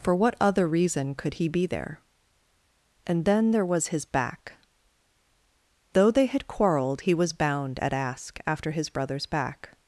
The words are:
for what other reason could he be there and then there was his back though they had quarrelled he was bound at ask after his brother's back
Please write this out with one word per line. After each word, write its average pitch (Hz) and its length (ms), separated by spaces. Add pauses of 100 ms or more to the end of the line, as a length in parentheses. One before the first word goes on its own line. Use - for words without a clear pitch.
for 180 140
what 220 260
other 196 260
reason 156 460
could 147 220
he 165 120
be 175 200
there 76 340 (1040)
and 170 200
then 220 260
there 214 140
was 175 220
his 156 160
back - 500 (1400)
though 196 160
they 269 160
had 269 220
quarrelled 139 540
he 180 140
was 165 200
bound 143 480
at 139 120
ask 131 540
after 156 240
his 156 180
brother's 135 380
back 135 440 (160)